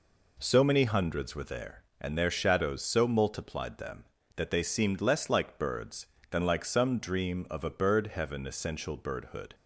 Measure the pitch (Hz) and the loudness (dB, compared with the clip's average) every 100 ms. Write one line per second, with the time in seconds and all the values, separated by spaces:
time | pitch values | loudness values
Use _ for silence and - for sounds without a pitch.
0 | _ _ _ - - 123 139 143 123 107 | _ _ _ -10 4 6 6 4 4 2
1 | 85 73 67 73 67 62 - - _ _ | 2 -2 -6 -8 -8 -8 -10 -14 _ _
2 | 71 78 87 - 98 90 78 67 - 113 | -4 0 0 2 4 4 2 -2 0 2
3 | 120 113 107 - - - - - - - | 4 4 2 0 -8 -8 -8 -8 -12 -12
4 | - _ _ - 82 87 82 - 107 95 | -18 _ _ -6 0 0 0 2 2 2
5 | 104 151 - 107 80 - 71 60 55 - | 2 0 2 0 0 -4 -4 -4 -8 -14
6 | - _ _ 85 87 85 - 117 127 120 | -16 _ _ 0 2 0 0 0 2 0
7 | 90 92 92 90 - - 80 - 95 107 | 0 -2 0 -2 -4 -6 -6 0 2 2
8 | 98 92 73 71 67 - 82 78 - 71 | 0 -6 -4 -4 -6 -6 -6 -6 -8 -8
9 | 73 64 - 52 - - | -6 -6 -8 -12 -12 -18